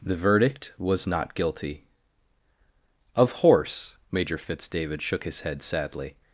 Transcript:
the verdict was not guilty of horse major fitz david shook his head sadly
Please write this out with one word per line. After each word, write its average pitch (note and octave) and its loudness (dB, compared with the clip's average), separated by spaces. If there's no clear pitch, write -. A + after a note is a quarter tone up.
the F#2 -2
verdict G#2 2
was F2+ 0
not E2+ -4
guilty D#2 -4
of B2 6
horse - 2
major E2+ -2
fitz - -8
david D#2 -4
shook - -4
his - -6
head D2+ -6
sadly C#2+ -6